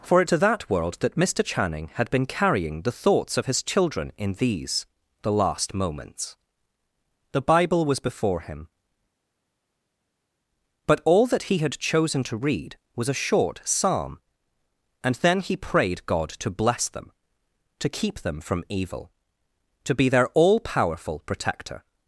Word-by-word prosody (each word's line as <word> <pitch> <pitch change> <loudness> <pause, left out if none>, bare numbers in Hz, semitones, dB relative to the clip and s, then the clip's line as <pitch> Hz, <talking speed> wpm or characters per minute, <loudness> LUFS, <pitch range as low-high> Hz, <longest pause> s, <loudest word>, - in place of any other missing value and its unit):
For 180 0 +5
it 180 - -1
to 175 - +3
that 210 +5 +2
world 85 0 -1
that 125 - -1
Mister 185 +6 +2
Channing 80 - -3
had 120 -2 -2
been 130 -1 +1
carrying 90 - 0
the 120 - -3
thoughts 200 0 +2
of - - -1
his 130 -1 +1
children 145 - 0
in 100 -2 -4
these, 95 - -1 0.4
the 105 - -1
last 105 +2 +1
moments. 90 - -6 1.0
The 140 - 0
Bible 170 +3 +4
was 140 -4 0
before 105 -8 -2
him, 75 +1 -14 2.2
but 155 - +4
all 195 +10 +7
that - - 0
he 190 -3 0
had 150 -1 -1
chosen 160 -4 +1
to 115 -2 -6
read 140 -1 -3 0.2
was 120 +3 -3
a 140 - -1
short - - +1
psalm. - - +1 0.8
And 125 -1 +1
then 175 +8 +3
he 185 +1 -3
prayed 110 - 0
God 80 -1 -1
to - - -6
bless 110 +6 0
them; - - -14 0.7
to - - -2
keep - - -4
them 75 - -6
from 85 - -4
evil; 95 -3 -7 0.7
to - - 0
be 135 -2 +3
their 125 -1 +5
all 185 +8 +6
powerful - - -2
protector. - - -6
125 Hz, 155 wpm, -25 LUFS, -, 2.2 s, all